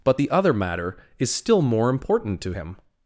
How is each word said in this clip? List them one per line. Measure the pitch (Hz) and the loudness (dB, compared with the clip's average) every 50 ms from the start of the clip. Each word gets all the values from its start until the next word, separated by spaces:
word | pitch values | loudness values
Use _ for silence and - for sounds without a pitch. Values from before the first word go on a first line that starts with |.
| _ | _
But | 131 131 | 2 2
the | - 143 - | 2 0 2
other | 139 180 190 180 131 | 2 2 2 2 2
matter | 104 95 90 85 87 87 90 - - - _ - | 2 0 -2 -2 -4 -6 -6 -8 -10 -20 _ -6
is | _ 131 - - | _ -4 -4 -4
still | - - - 226 196 | -6 0 2 2 4
more | 151 127 113 110 113 123 | 4 2 2 2 2 2
important | 131 135 - - 202 233 - 107 95 82 | 0 -2 0 0 -2 0 0 -4 -6 -6
to | - 95 | -6 -8
him. | 87 85 76 80 95 - _ _ _ _ _ | -8 -6 -8 -10 -14 -16 _ _ _ _ _